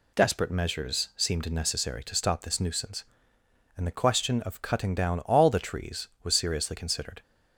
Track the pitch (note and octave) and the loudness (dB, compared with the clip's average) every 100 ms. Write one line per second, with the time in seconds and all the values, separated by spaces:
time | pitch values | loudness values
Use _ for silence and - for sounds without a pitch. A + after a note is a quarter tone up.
0 | _ - - - - F2+ F2 - B1+ - | _ 4 4 4 0 2 0 0 -4 -4
1 | - - - E2+ D#2+ E2 D#2+ - - A#1+ | -4 -2 -2 0 0 0 0 0 -4 -6
2 | - - G2 E2 - - F2+ - - G2+ | -4 -2 0 -2 -4 -2 0 -2 -6 -12
3 | - _ _ _ _ _ _ - F2 - | -14 _ _ _ _ _ _ -4 -4 2
4 | B2+ A#2+ - B2 - - - A#2 G2+ F2+ | 2 2 0 -2 -2 -8 -4 0 0 0
5 | F2 F2 - C3 D#3+ G2+ - - - - | 0 0 4 6 6 4 -2 -8 -8 -10
6 | - _ F2 - F2 D#2 - - F2 - | -10 _ 0 0 2 -2 -2 -6 -4 -4
7 | - - _ _ _ | -4 -14 _ _ _